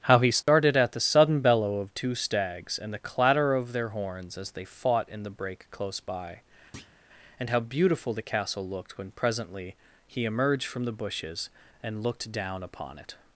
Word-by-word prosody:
How 125 - +10
he 125 0 +5
started 150 +4 +6
at 125 -2 +5
the - - -6
sudden 150 +4 +6
bellow 110 -5 +4
of 100 0 -6
two 125 -1 -3
stags, 95 -7 -2
and 105 0 -9
the 105 - -9
clatter 135 +2 +4
of 125 -2 -1
their 120 -2 -3
horns 95 -4 -8
as 95 +1 -9
they 95 - -10
fought 120 +4 0
in 105 0 -11
the 105 - -8
brake 95 -2 -10
close 100 -1 -6
by, 90 -2 -10 1.0
and 125 -1 -5
how 120 0 +3
beautiful 140 +2 +1
the 110 0 -6
castle 100 -2 -3
looked 95 -1 -10
when 95 0 -10
presently 100 -6 -4 0.3
he 120 -2 -3
emerged 130 +4 +1
from 125 -1 -5
the 120 - -3
bushes 100 -7 -6 0.3
and 110 -1 -6
looked 120 -2 -4
down 95 -4 -5
upon 90 - -12
it! - - -15
110 Hz, 190 wpm, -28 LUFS, 95-125 Hz, 1.0 s, How